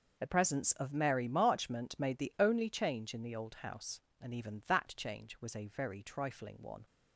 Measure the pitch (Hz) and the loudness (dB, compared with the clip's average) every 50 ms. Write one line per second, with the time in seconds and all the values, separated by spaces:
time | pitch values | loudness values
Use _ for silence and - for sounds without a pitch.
0 | _ _ _ _ 131 - - 180 185 - 143 139 - - - - 139 131 143 147 | _ _ _ _ -4 4 6 6 6 6 4 4 2 2 2 2 -2 -2 0 2
1 | 156 147 135 127 123 120 131 170 214 240 - - - - 123 117 123 - - - | 4 4 4 2 2 2 4 6 6 6 4 4 0 -4 -2 -4 -4 -6 -4 -2
2 | 143 135 131 - 143 - _ - 196 214 233 233 226 220 - - 220 170 135 113 | 0 0 0 0 -2 -4 _ 4 6 6 6 4 0 -2 0 0 0 0 0 -2
3 | 110 - - 113 113 120 117 110 110 110 - - - 110 - 113 - - - - | -4 -6 -6 -6 -6 -4 -4 -6 -6 -8 -8 -10 -8 -8 -8 -8 -8 -10 -10 -10
4 | _ _ _ _ 127 123 120 120 113 110 104 104 - - 185 185 - - - - | _ _ _ _ -10 -6 -6 -6 -6 -6 -8 -8 2 2 2 2 2 -2 -10 -6
5 | - 120 104 110 110 113 - _ - 113 - 110 104 101 - - 135 113 95 - | -6 -6 -6 -8 -10 -16 -12 _ -8 -6 -6 -6 -8 -6 -4 -4 -4 -4 -4 -8
6 | 101 - - - 139 135 - - 113 104 98 - 113 113 - 104 110 _ _ _ | -10 -10 -6 -4 -4 -4 -4 -8 -12 -12 -12 -12 -12 -12 -12 -12 -14 _ _ _
7 | _ _ _ | _ _ _